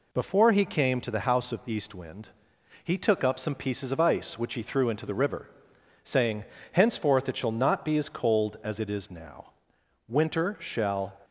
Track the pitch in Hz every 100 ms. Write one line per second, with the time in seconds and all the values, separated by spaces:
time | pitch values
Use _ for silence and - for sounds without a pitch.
0 | _ - - 190 226 208 196 - 131 127
1 | 117 107 127 123 123 123 - 107 - 92
2 | 82 92 110 _ _ _ _ - - 185
3 | - 190 131 - - 139 135 123 131 135
4 | 165 101 - - 117 120 - 135 123 107
5 | 107 101 139 92 - - _ _ _ _
6 | - 135 117 107 - - - - 226 -
7 | 151 131 131 - 117 113 135 185 151 151
8 | 147 - 117 110 107 - 107 107 101 101
9 | - 85 80 - - _ _ _ _ _
10 | _ 127 160 165 175 208 - - 101 98
11 | 98 101 -